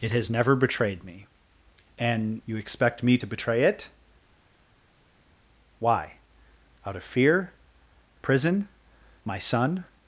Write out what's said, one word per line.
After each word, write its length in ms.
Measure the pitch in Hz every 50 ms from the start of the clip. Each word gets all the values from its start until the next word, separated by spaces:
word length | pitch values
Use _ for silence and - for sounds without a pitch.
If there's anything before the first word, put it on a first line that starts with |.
It 100 | - 107
has 200 | 113 123 110 -
never 240 | 117 117 120 131 139
betrayed 500 | 127 - - - - 120 101 98 85 90
me; 220 | 92 85 95 101 _ _ _ _ _ _ _ _ _ _ _ _ _ _ -
and 420 | 117 117 117 110 110 110 110 110 _
you 100 | - 110
expect 460 | 110 107 - - - 127 117 - - 123
me 160 | 123 123
to 100 | 120 -
betray 380 | 101 113 - - - 113 120 135
it? 240 | 180 208 - - - _ _ _ _ _ _ _ _ _ _ _ _ _ _ _ _ _ _ _ _ _ _ _ _ _ _ _ _ _ _ _ _ _ _ _ _ _ _
Why? 340 | 113 117 117 95 76 - - - _ _ _ _ - _ _ _ _ _ _ _ -
Out 80 | 101 98
of 80 | 90 -
fear? 480 | - - 127 131 139 165 190 190 180 - _ _ _ _ _ _ _ _ _ _ _ _ _
Prison? 480 | - - 131 135 143 170 180 202 202 - _ _ _ _ _ _ - - - _ _
My 140 | - 95 98
son? 460 | - - - 117 123 139 175 185 180 - _ _ _